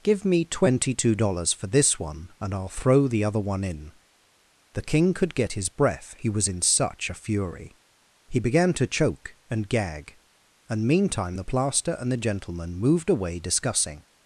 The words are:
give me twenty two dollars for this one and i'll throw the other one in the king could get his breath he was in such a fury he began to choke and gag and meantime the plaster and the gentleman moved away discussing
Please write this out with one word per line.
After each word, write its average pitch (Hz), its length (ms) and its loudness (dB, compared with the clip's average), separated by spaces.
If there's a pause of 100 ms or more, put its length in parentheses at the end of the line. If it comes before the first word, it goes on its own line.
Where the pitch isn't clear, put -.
give 202 220 2
me 175 200 4
twenty 127 500 2
two 113 200 2
dollars 98 380 0
for - 140 -6
this 135 320 4
one 80 400 -10
and 101 140 -4
i'll 95 140 -6
throw 135 400 4
the 113 160 0
other 104 160 0
one 98 240 -2
in 78 280 -8 (840)
the - 80 -4
king 170 320 2
could 175 220 0
get 117 180 0
his 98 180 -4
breath - 500 -2
he 113 100 -2
was 101 180 0
in 90 140 -4
such - 480 -2
a - 40 -8
fury 98 600 -4 (540)
he 127 120 -2
began 156 340 2
to 127 120 0
choke - 500 -2 (140)
and 110 180 -4
gag 82 500 -4 (520)
and 110 160 -2
meantime 123 520 2
the 92 80 -6
plaster 135 580 -2
and 123 100 -2
the 127 60 0
gentleman 90 580 -4
moved 147 340 2
away 92 300 0
discussing 85 680 -4 (180)